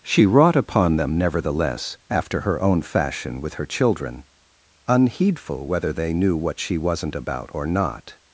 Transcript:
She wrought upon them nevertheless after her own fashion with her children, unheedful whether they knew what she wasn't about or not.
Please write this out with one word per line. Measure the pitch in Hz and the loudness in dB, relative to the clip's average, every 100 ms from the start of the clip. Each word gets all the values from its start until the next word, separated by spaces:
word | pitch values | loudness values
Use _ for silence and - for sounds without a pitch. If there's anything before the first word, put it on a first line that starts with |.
She | - - | 0 4
wrought | 101 123 165 | 6 8 6
upon | 156 - 110 90 80 | 4 0 2 2 2
them | 71 82 | 2 2
nevertheless | 90 82 76 73 78 60 - - _ | 0 0 -2 -2 -2 -4 -10 -14 _
after | 98 - 90 | -4 -2 -4
her | 104 82 | -2 0
own | 98 87 | 2 0
fashion | - 95 71 - 65 64 | 0 -2 -2 -6 -8 -8
with | 76 | -8
her | - | -8
children, | 76 - 123 92 65 64 - _ _ _ _ _ - | -8 0 0 0 -6 -10 -18 _ _ _ _ _ 0
unheedful | 127 127 - 196 170 - 67 69 | 4 4 4 0 0 -6 -8 -4
whether | 87 82 | -2 -2
they | 78 82 | -2 -2
knew | 85 95 80 | 2 2 2
what | 80 - | -2 -4
she | - 85 | -4 -2
wasn't | 82 85 78 | -2 -2 -4
about | 71 64 64 55 | -6 -6 -8 -8
or | 76 73 | -6 -2
not. | 92 85 55 - - _ | 0 -2 -6 -16 -20 _